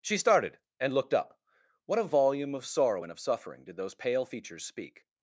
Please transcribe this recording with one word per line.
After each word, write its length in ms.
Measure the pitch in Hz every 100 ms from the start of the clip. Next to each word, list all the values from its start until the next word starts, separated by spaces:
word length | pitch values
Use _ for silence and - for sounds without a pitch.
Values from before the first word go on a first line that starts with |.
She 160 | - 208
started, 400 | - 190 92 - _ _
and 140 | 135
looked 180 | 131 131
up. 260 | 113 - _ _ _ _ _
What 140 | - 214
a 60 |
volume 500 | 190 147 135 139 143
of 100 | 139
sorrow 400 | - - 127 95
and 80 | 85
of 80 | 82
suffering 460 | - 117 - 65
did 120 | 80 87
those 180 | 95
pale 300 | - 127 127
features 400 | 127 120 - 85
speak! 440 | - - 78 _ _ _